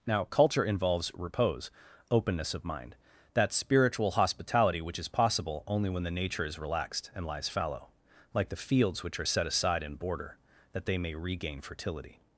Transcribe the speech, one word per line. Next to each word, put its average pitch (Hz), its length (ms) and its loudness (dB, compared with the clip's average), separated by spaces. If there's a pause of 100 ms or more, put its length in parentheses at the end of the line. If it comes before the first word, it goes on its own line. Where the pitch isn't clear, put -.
Now, 104 200 2
culture 147 380 4
involves 90 500 2
repose, 87 580 -2 (380)
openness 101 440 2
of 87 120 -8
mind, 69 300 -6 (380)
that 107 200 2
spiritual 127 580 2
hospitality 95 680 2
which 85 180 -6
is 85 80 -8
possible 85 600 0
only 104 220 2
when 90 140 0
the 85 80 -2
nature 90 340 -2
is 76 140 -6
relaxed 76 560 -4
and 90 100 -4
lies 76 220 -6
fallow 78 440 -4 (420)
like 101 160 0
the - 60 -6
fields 120 480 2
which - 160 -6
are 80 60 -4
set 85 240 0
aside 85 360 0
in 73 120 -8
border 87 420 -6 (340)
that - 140 -6
they 95 120 0
may 85 180 -4
regain 82 460 -6
fertility. 73 580 -8 (180)